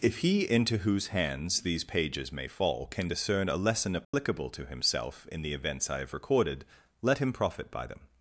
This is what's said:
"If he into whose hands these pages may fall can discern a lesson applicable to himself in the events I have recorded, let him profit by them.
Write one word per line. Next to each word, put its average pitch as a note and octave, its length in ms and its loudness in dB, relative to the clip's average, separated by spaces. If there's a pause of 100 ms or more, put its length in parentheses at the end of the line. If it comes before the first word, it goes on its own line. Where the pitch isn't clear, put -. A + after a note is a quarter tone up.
"If A2+ 180 2
he F#3+ 300 4
into A2+ 300 4
whose G2 280 2
hands D#2+ 540 0
these E2 220 0
pages D2 480 -2
may C2+ 160 -6
fall C#2 400 0
can F#2 200 -2
discern G2 440 0
a D2 80 0
lesson G2+ 400 0
applicable E2 540 -2
to C#2 140 -10
himself B1+ 640 -2
in D#2+ 120 -6
the D2+ 120 -2
events C#2+ 380 -4
I C2+ 80 -2
have C2 140 -6
recorded, D2 520 2 (360)
let B2+ 180 2
him C3 140 0
profit - 360 -2
by A#1+ 180 -6
them. - 160 -12 (200)